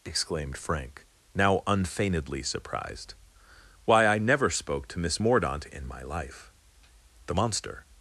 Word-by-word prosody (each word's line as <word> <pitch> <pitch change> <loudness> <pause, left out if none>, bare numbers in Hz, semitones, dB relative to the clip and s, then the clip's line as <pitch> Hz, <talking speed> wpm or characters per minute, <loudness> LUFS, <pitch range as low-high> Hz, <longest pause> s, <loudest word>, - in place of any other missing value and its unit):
exclaimed 70 -4 -3
Frank, 75 -5 -6 0.3
now 100 0 +4
unfeignedly 90 - -1
surprised: 70 - -6 0.7
"why, 110 -1 +8
I 105 0 +5
never 130 +6 +4
spoke 70 0 -3
to - - -9
Miss 85 +2 -1
Mordaunt 115 +3 +2
in 70 -1 -14
my 65 -1 -12
life!" - - -10 0.7
"The - - -4
monster!" 115 -4 -2
90 Hz, 125 wpm, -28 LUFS, 70-105 Hz, 0.7 s, why